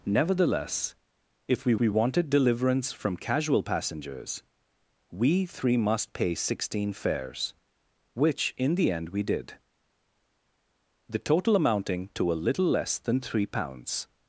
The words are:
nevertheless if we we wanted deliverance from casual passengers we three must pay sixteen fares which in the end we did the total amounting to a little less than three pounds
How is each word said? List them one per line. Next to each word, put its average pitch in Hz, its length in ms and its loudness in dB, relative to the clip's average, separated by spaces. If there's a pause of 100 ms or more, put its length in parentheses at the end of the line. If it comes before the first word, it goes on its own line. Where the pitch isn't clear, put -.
nevertheless 127 880 2 (520)
if - 180 0
we 120 140 4
we 117 100 4
wanted 127 400 2
deliverance 127 640 2
from 92 240 -4
casual 135 460 0
passengers 71 800 -6 (680)
we 151 340 2
three 123 320 0
must 107 360 0
pay 87 220 0
sixteen - 580 -4
fares 67 600 -4 (600)
which - 440 0
in 135 180 0
the 170 180 2
end 85 160 -4
we 98 140 -2
did 92 320 -2 (1500)
the 107 100 -2
total 180 360 2
amounting 104 600 0
to 87 160 2
a 82 100 0
little 135 240 0
less 107 320 0
than 120 220 0
three 110 260 0
pounds 67 600 -8 (220)